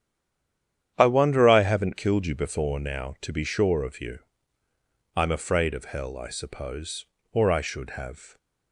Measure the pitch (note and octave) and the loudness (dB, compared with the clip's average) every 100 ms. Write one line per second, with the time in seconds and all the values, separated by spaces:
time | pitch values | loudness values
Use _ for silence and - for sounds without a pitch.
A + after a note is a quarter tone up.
0 | _ _ _ _ _ _ _ _ _ - | _ _ _ _ _ _ _ _ _ 4
1 | B2+ B2+ D3 C3+ A#2+ A2 G2 G#2 F#2+ - | 4 6 4 6 8 8 6 0 -2 -2
2 | G#2 G2+ F2 C#2+ C#2+ - D2+ C#2+ C#2+ C2+ | 0 0 0 -4 -4 -2 -2 -2 -6 -8
3 | C2+ C2+ - D#2 D2+ - G2+ E2 C2 - | -10 -10 -8 -6 -4 0 2 2 -2 -8
4 | A#1+ B1 _ _ _ _ _ _ _ _ | -12 -12 _ _ _ _ _ _ _ _
5 | _ - E2 D#2+ - F2 D#2+ C#2 - D2 | _ -2 0 -2 0 0 0 -4 -10 -10
6 | C2 C2 A#1+ - - - C2 C#2 E2 - | -8 -10 -12 -12 -12 -10 -10 -10 -10 -14
7 | - _ _ A#2 G#2 E2 D#2 D2 C2 - | -16 _ _ 2 4 2 -2 -8 -10 -10
8 | C2 B1+ - _ _ _ _ | -12 -14 -20 _ _ _ _